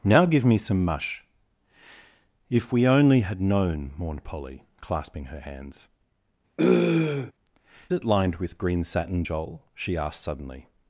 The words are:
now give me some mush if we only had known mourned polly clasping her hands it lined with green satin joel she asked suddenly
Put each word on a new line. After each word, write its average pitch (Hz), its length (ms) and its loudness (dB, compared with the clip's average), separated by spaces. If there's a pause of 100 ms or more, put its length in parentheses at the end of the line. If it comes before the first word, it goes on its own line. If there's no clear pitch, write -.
now 123 220 6
give 156 180 2
me 117 140 6
some 95 260 0
mush 82 400 -4 (1300)
if 120 240 0
we 123 140 4
only 135 340 6
had 95 180 -6
known 92 580 0
mourned 80 260 -8
polly 67 400 -12 (160)
clasping 78 460 -6
her 71 160 -14
hands 69 480 -14 (2000)
it 175 120 -6
lined 95 320 2
with 87 200 -8
green 90 260 -2
satin 87 400 -4
joel 82 440 -8 (100)
she 90 220 -6
asked 76 240 -6
suddenly 69 460 -10 (220)